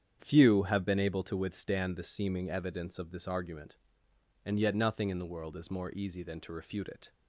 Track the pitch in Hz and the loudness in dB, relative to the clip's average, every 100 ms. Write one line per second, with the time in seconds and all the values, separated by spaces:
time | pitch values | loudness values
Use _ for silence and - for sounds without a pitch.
0 | _ _ - 147 127 101 95 101 92 98 | _ _ 4 8 10 8 4 0 2 2
1 | 98 95 92 95 92 - - 95 92 90 | 2 0 -2 -2 -2 -4 -2 0 0 -4
2 | - - 101 92 90 92 90 87 85 - | -8 -4 -2 -2 -2 -4 -4 -6 -8 -8
3 | 85 90 - 92 85 80 73 - _ _ | -10 -8 -4 -4 -4 -10 -14 -20 _ _
4 | _ _ _ _ 101 104 107 101 113 110 | _ _ _ _ -2 2 2 2 0 0
5 | 104 90 87 85 80 78 85 95 90 98 | -2 -2 -6 -8 -8 -10 -8 -6 -6 -6
6 | 101 87 82 80 - 82 - 104 92 - | -6 -6 -10 -10 -10 -12 -6 -6 -6 -12
7 | - _ | -20 _